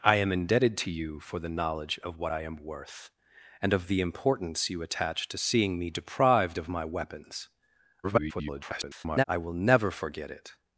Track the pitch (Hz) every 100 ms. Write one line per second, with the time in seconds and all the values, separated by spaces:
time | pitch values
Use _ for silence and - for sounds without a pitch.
0 | 107 107 98 92 85 117 123 104 95 82
1 | 80 78 - 87 82 82 82 80 76 -
2 | 87 82 82 80 80 78 76 73 71 -
3 | - _ _ - - - 98 98 90 95
4 | 90 - 135 135 85 80 - 87 82 -
5 | 82 82 - - - 120 98 87 87 82
6 | - - 131 120 90 85 80 87 80 85
7 | 76 76 - - - _ _ _ _ _
8 | 95 104 76 - 73 69 - - 71 -
9 | 82 78 131 87 82 85 104 127 104 -
10 | 78 78 71 71 - - _